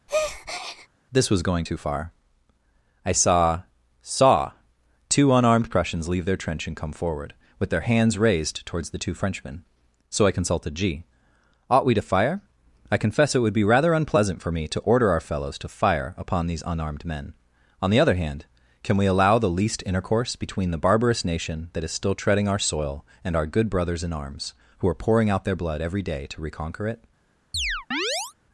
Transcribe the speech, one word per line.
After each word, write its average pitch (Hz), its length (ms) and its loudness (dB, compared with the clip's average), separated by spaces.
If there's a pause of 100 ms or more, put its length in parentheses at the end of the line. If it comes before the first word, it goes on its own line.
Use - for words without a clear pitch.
(1120)
This 127 180 2
was 92 120 2
going 85 240 -2
too 82 140 -6
far. 76 340 -6 (920)
I 92 80 0
saw 87 480 4 (400)
saw 104 500 4 (560)
two 139 240 4
unarmed 117 380 4
Prussians 85 400 -2
leave 90 160 -2
their 95 100 0
trench 80 320 -6
and 80 80 -8
come 78 160 -8
forward, 76 420 -6 (260)
with 98 100 -2
their 87 180 -2
hands 113 300 2
raised 95 480 0
towards 85 240 -6
the 87 80 -10
two 87 160 -6
Frenchmen, 90 500 -6 (460)
so - 160 2
I 95 100 2
consulted 87 400 -2
G: 85 300 -4 (640)
"Ought 127 160 4
we 123 80 4
to 101 80 2
fire? 123 400 0 (500)
I 104 60 2
confess 139 360 2
it 131 60 4
would 107 140 2
be 107 100 2
rather 139 300 4
unpleasant 123 480 0
for 85 100 -4
me 80 160 -4
to - 140 -6
order 113 280 4
our 80 120 2
fellows 71 380 -6
to 78 100 -10
fire 82 480 0
upon 85 300 -2
these 82 180 -4
unarmed 78 400 -6
men. 73 280 -8 (480)
On 95 80 0
the 113 100 6
other 139 160 4
hand, 76 280 -4 (400)
can 104 140 2
we 101 80 4
allow 95 340 4
the 107 100 2
least 95 360 -2
intercourse 98 500 -2
between 95 360 -4
the 78 120 -4
barbarous 113 400 2
nation 82 480 -4
that 82 140 -6
is - 60 -8
still 98 240 -2
treading 101 340 0
our 98 100 0
soil 73 460 -4 (180)
and 87 100 -2
our 80 120 2
good 107 240 0
brothers 87 340 -2
in 85 80 -4
arms 71 420 -10 (260)
who 95 100 2
are - 140 -4
pouring 110 260 4
out 95 160 0
their 95 100 0
blood 80 280 -4
every 87 200 -4
day 73 280 -6
to - 120 -12
reconquer 80 460 -8
it?" - 180 -10 (1500)